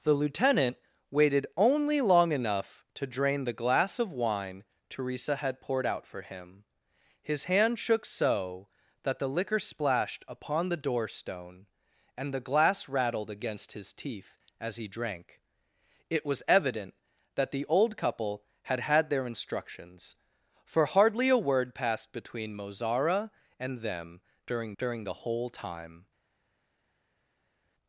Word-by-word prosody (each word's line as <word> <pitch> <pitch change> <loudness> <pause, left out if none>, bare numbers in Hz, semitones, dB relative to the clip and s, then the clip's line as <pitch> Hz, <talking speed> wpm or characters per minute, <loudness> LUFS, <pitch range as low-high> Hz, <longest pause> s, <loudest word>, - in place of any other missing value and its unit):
The 150 - +5
lieutenant 145 - +3 0.3
waited 140 -1 +4
only 290 - +4
long 175 -7 +6
enough 110 -9 -2
to 140 - -4
drain 140 +2 0
the 120 -3 -4
glass 130 - +3
of 235 -5 0
wine 100 -6 -3 0.3
Teresa 130 +2 -1
had 135 -2 -4
poured 130 -1 -2
out - - -2
for - - -10
him. 95 +1 -14 0.6
His 150 -1 0
hand 215 +6 +4
shook 225 0 +2
so 95 0 +1 0.4
that 135 -1 -2
the 135 - -1
liquor 190 +9 0
splashed 145 -10 +1
upon 150 +8 -3
the 175 - 0
door 120 -6 -1
stone, 90 0 -9 0.5
and 135 +1 -5
the 135 - -1
glass 150 +8 +3
rattled 120 -5 -1
against 105 0 -6
his 100 -2 -7
teeth 115 -10 -9 0.2
as 115 0 -3
he 115 -2 -6
drank. 100 -4 -7 0.7
It 160 -2 0
was 140 -2 0
evident 120 - +3 0.4
that 135 - 0
the 140 0 -3
old 215 +7 +4
couple 105 - -3 0.2
had 130 -1 -1
had 150 +4 +3
their 135 -3 0
instructions, 90 -5 -6 0.5
for 160 -2 +3
hardly 225 - +5
a 260 - +7
word 130 - +1
passed 110 -3 -2
between 110 -2 -8
Mozara 120 - -1 0.3
and 130 0 -5
them 90 -5 -7 0.3
during 115 -3 -4
during 120 -3 -3
the 100 - -8
whole 120 +1 -2
time. 85 -4 -11
130 Hz, 140 wpm, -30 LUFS, 110-150 Hz, 0.7 s, a